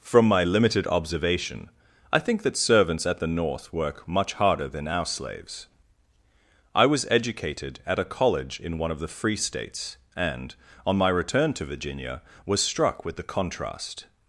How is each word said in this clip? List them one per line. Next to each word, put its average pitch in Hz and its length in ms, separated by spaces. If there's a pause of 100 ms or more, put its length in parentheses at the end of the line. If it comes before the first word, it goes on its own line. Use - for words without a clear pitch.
From 117 240
my 98 180
limited 104 440
observation, 82 800 (420)
I 156 80
think 220 220
that - 160
servants 90 480
at 87 140
the 82 80
North 82 440
work 78 360
much 95 260
harder 85 340
than 73 220
our 85 180
slaves. - 640 (1040)
I 113 120
was 143 240
educated 87 760
at 95 140
a 92 40
college 76 560
in 82 180
one 82 120
of 78 100
the 80 80
free 107 280
states, - 640 (180)
and, 69 400 (300)
on 98 120
my 92 120
return 123 440
to - 120
Virginia, 67 560 (240)
was 101 160
struck - 440
with 82 100
the 87 80
contrast. - 840 (220)